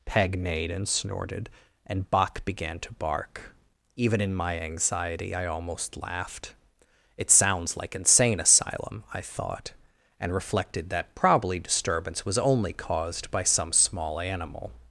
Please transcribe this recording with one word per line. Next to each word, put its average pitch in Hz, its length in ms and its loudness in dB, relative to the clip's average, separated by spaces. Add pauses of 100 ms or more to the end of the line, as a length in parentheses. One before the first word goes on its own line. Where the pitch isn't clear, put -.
Peg 95 320 2
neighed 82 340 -2
and 95 160 -4
snorted, 98 600 -4 (360)
and 98 240 -4
Bock 92 360 2
began 85 340 -4
to - 140 -12
bark. - 600 -6 (400)
Even 113 260 2
in 98 120 0
my 87 260 -2
anxiety 85 760 -4
I 92 100 -2
almost 85 520 -6
laughed. - 560 -8 (640)
"It - 120 -6
sounds 92 480 6
like - 180 -8
insane 110 440 6
asylum," - 640 4 (100)
I - 80 -6
thought, - 520 -8 (460)
and 92 140 -4
reflected 95 560 -2
that 87 260 -4
probably 101 440 4
disturbance 85 680 -2
was 98 120 0
only 120 360 2
caused - 580 -4
by 95 120 -2
some 82 300 2
small 80 460 2
animal. 87 520 -6 (180)